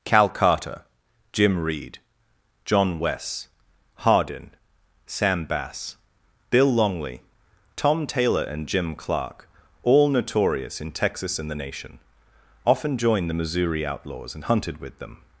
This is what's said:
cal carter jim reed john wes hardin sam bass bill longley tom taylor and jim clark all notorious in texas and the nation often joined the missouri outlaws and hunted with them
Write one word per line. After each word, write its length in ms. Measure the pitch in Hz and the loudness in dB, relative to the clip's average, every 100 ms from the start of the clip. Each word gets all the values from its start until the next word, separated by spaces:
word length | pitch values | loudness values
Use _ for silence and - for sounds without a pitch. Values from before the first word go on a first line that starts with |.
cal 240 | - 110 101 | 4 4 4
carter 520 | - 95 80 - - _ _ _ _ _ | 4 4 4 -2 -14 _ _ _ _ _
jim 280 | - 104 90 | 2 4 4
reed 400 | 80 78 - - _ _ _ _ _ _ | -2 -4 -8 -16 _ _ _ _ _ _
john 340 | - 104 98 82 | 0 2 2 0
wes 480 | 78 69 - - - _ _ _ _ | -2 -4 -8 -12 -14 _ _ _ _
hardin 560 | _ 117 101 76 67 69 _ _ _ _ _ | _ 4 4 2 -8 -14 _ _ _ _ _
sam 400 | - - 101 90 | -14 -2 0 0
bass 520 | 80 78 65 - - - _ _ _ _ _ | -2 -4 -6 -12 -14 -16 _ _ _ _ _
bill 220 | 123 139 | 2 4
longley 500 | 117 104 87 71 62 _ _ _ _ _ | 4 2 0 -6 -10 _ _ _ _ _
tom 320 | - 147 165 151 | -2 0 0 -2
taylor 360 | 135 123 90 | 0 2 2
and 240 | 64 76 76 | 0 -6 -2
jim 280 | 92 85 | -2 -2
clark 520 | - - 78 64 - _ _ _ _ | -6 -4 -4 -4 -12 _ _ _ _
all 260 | 120 143 147 | 4 4 4
notorious 720 | 135 113 110 95 71 62 - | 2 0 0 2 0 -6 -8
in 100 | 78 | -10
texas 460 | - 104 - 92 - | -2 -2 -2 -8 -6
and 120 | 78 | -6
the 60 | |
nation 440 | 73 69 - - - _ _ _ _ _ _ | -6 -8 -10 -16 -20 _ _ _ _ _ _
often 320 | - 127 151 127 | 0 2 0 0
joined 320 | 117 107 85 | 2 2 0
the 60 | |
missouri 500 | 82 82 87 87 78 | -2 -2 0 0 0
outlaws 480 | 73 71 71 65 58 | -4 -6 -8 -10 -10
and 100 | 80 | -10
hunted 340 | - 117 - 73 | 0 0 0 -8
with 200 | 69 - | -12 -12
them 220 | 55 57 _ _ | -16 -16 _ _